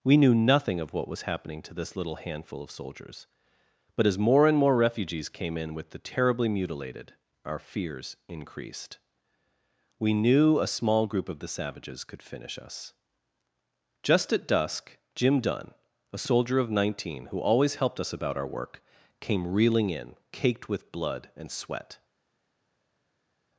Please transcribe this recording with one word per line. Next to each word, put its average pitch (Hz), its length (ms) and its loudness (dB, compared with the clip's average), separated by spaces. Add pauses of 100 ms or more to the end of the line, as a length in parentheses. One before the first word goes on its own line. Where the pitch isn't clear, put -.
We 135 140 8
knew 135 160 8
nothing 113 460 4
of 80 140 -6
what 80 140 -2
was 80 160 -8
happening 82 380 -6
to - 120 -16
this 85 220 -8
little 85 200 -4
handful 76 480 -10
of 73 80 -14
soldiers, - 560 -14 (680)
but 110 120 4
as 95 100 2
more 127 300 6
and 151 100 4
more 139 180 6
refugees 101 540 0
came 85 280 -4
in 80 180 -4
with 78 160 -10
the - 80 -14
terribly 123 500 0
mutilated, 71 640 -4 (320)
our 76 140 -6
fears 78 580 -8 (100)
increased. - 720 -12 (1000)
We 107 160 2
knew 139 440 4
a 87 60 2
small 110 400 0
group 101 240 -4
of 80 80 -6
the 78 100 -10
savages 71 560 -8
could - 200 -16
finish - 340 -12
us. - 360 -16 (1080)
Just 175 320 2
at - 140 -4
dusk, - 500 -2 (160)
Jim 135 260 2
Dunn, 80 360 -4 (360)
a 104 60 -10
soldier 123 400 2
of 120 140 0
nineteen 101 560 -2
who 92 120 -6
always 127 360 4
helped - 240 -2
us - 120 -6
about 71 260 -4
our 69 100 -4
work, 62 340 -8 (380)
came 90 320 -2
reeling 110 400 4
in, 62 240 -8 (160)
caked - 360 0
with - 240 -6
blood 73 440 -4
and 78 160 -12
sweat. - 480 -10 (1600)